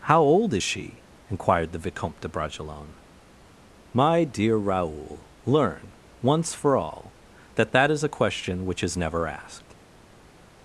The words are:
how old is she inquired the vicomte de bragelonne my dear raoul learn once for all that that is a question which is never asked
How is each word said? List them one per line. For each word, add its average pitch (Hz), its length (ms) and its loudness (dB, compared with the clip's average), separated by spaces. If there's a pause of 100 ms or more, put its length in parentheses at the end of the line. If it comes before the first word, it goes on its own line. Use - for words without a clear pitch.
how 160 180 6
old 165 320 4
is - 80 0
she - 420 -8 (240)
inquired 85 460 0
the 82 60 -8
vicomte 87 420 -8
de - 80 -8
bragelonne 78 720 -10 (880)
my 165 320 4
dear 113 320 0
raoul 87 800 -2 (120)
learn 120 480 0 (280)
once 151 340 2
for 139 220 2
all - 400 -6 (380)
that 113 180 0
that 139 180 6
is 151 140 0
a 143 40 -2
question 92 560 -2
which 90 160 -4
is 87 160 -4
never 85 300 -2
asked - 380 -12 (1000)